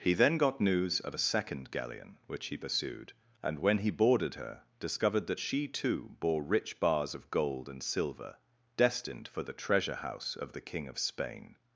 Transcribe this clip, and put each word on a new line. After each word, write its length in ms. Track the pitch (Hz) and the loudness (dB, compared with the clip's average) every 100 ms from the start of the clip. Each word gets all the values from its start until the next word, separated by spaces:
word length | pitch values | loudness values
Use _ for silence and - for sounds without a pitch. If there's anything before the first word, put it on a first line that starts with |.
He 140 | 92 | 4
then 240 | 90 131 160 | 6 6 6
got 200 | 143 135 | 4 4
news 400 | 98 92 90 - | 4 4 2 -2
of 140 | - | -4
a 120 | 73 - | -4 0
second 460 | 107 - 73 65 | 0 -2 -8 -6
galleon 440 | 71 60 55 50 - - | -6 -6 -10 -14 -20 -10
which 200 | 73 - | -8 -6
he 100 | - | -8
pursued, 560 | 67 - 67 57 55 - _ _ | -4 -4 -4 -8 -12 -18 _ _
and 180 | - 76 | -4 2
when 200 | 92 104 | 2 4
he 100 | 104 | 2
boarded 460 | 82 113 120 78 - | 4 6 6 2 -4
her 260 | 57 55 _ _ | -10 -12 _ _
discovered 460 | 82 - 107 107 87 | -6 0 2 2 0
that 120 | 92 | -4
she 300 | - 139 143 | -2 -2 -4
too 480 | - 131 85 57 - | -2 0 0 -4 -2
bore 200 | 82 78 | 0 0
rich 380 | 73 107 - - | 2 0 0 0
bars 340 | 87 78 73 | 2 4 0
of 200 | 71 - | -6 -2
gold 360 | 82 73 67 64 | 0 0 -2 -8
and 140 | 67 | -8
silver 540 | - 98 78 64 50 - _ _ _ - | -4 0 -2 -4 -12 -14 _ _ _ 2
destined 500 | 123 - - 60 | 2 2 -8 -10
for 160 | - - | -8 -6
the 160 | 71 - | -6 -8
treasure 380 | - 98 85 | 2 2 2
house 400 | 69 65 50 - | -6 -6 -6 -8
of 180 | - 71 | -8 -8
the 80 | - | -10
King 260 | - 85 69 | -8 -8 -6
of 120 | 62 | -6
Spain. 580 | - - 64 53 50 - _ | -6 -4 -6 -6 -16 -20 _